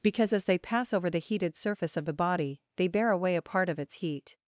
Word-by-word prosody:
Because, 215 +1 +3
as 200 -2 +2
they 185 -2 +4
pass 235 +6 -1
over 180 -3 +2
the 170 - +1
heated 175 -2 -2
surface 200 -6 -2
of 165 -3 -2
the 160 - -2
body, 155 -4 -1
they 185 - +3
bear 215 +5 +3
away 185 -2 +2
a 170 - +1
part 185 +3 0
of 165 -3 -2
its 145 -1 -6
heat. 155 -7 -6
180 Hz, 250 wpm, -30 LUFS, 165-205 Hz, -, they